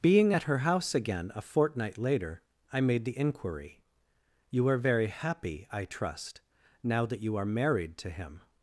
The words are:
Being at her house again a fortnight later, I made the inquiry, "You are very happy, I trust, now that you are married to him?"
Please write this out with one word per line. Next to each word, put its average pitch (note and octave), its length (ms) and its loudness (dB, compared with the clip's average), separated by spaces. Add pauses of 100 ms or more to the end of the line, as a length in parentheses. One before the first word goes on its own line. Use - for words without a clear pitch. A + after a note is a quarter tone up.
Being G3+ 320 6
at F3 120 2
her C#3 160 0
house E3+ 360 0
again G#2 400 -2
a G#2 60 -4
fortnight B2+ 560 0
later, G#2+ 440 -2 (300)
I C3+ 80 -2
made B2 240 2
the A#2+ 140 -4
inquiry, F2+ 680 -4 (680)
"You B2 200 2
are C3+ 80 4
very A#2+ 300 2
happy, G2 640 -6
I G2+ 120 -4
trust, - 540 -8 (460)
now A#2 200 2
that A2 140 -6
you G#2+ 160 -2
are G2+ 100 -2
married G#2+ 520 0
to - 120 -10
him?" D#2+ 320 -10 (220)